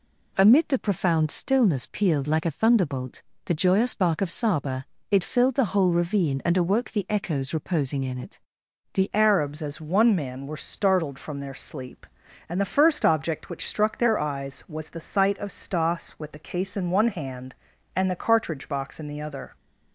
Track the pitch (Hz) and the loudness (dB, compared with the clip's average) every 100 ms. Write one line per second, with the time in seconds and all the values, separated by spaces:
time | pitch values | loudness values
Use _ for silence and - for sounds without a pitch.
0 | _ _ _ - 202 277 - 254 - 185 | _ _ _ 4 8 6 4 -2 0 0
1 | 180 165 156 - - 269 220 135 - - | 2 2 2 0 0 2 4 2 -4 0
2 | 202 151 139 160 165 - 226 233 165 131 | 2 2 2 0 0 0 2 4 2 -2
3 | 127 - - - - 165 185 190 247 - | -6 -10 -18 -20 -4 0 2 2 0 0
4 | 175 160 180 - 226 156 143 131 - - | 0 0 -2 0 0 0 -2 -6 -8 -20
5 | _ 196 - 247 254 254 196 202 185 170 | _ 0 2 2 2 2 0 2 2 2
6 | 175 208 160 139 - 175 175 214 247 214 | 2 0 2 0 0 0 2 0 0 -6
7 | - 208 - 139 135 156 - 170 135 139 | -2 -4 -2 -4 -2 -6 -2 -2 0 -2
8 | 131 127 196 - _ _ _ _ _ - | -4 -6 -8 -14 _ _ _ _ _ -2
9 | 190 208 214 190 143 147 151 - 151 190 | 0 2 2 2 0 -4 -8 -6 -2 2
10 | 233 190 135 127 139 151 - - 196 190 | 4 2 -2 -6 -8 -8 -8 0 2 2
11 | 147 135 - 143 139 135 - 151 127 - | 0 -6 -8 -6 -6 -8 -8 -8 -10 -12
12 | - _ _ - - 180 196 - 320 - | -20 _ _ -20 -6 -2 0 4 4 4
13 | 202 156 156 156 - 180 - - 214 - | 2 2 -2 -6 -6 -6 -6 0 0 2
14 | 233 220 151 139 139 - - 156 156 170 | 0 2 -2 -4 -6 -10 -8 -8 -8 -8
15 | - 196 196 196 202 - - 175 165 170 | -2 2 2 0 -6 -6 -4 -2 0 -2
16 | - - 151 147 - 175 196 202 175 185 | -8 -10 -12 -10 -6 -4 -4 -4 0 0
17 | 233 - 135 127 127 - _ _ _ - | 0 -2 -8 -8 -12 -16 _ _ _ -2
18 | 190 180 - 226 - 143 - 139 135 - | -2 -2 2 2 2 -8 -4 -6 -6 -8
19 | 147 147 151 139 131 _ _ _ _ | -8 -6 -6 -8 -12 _ _ _ _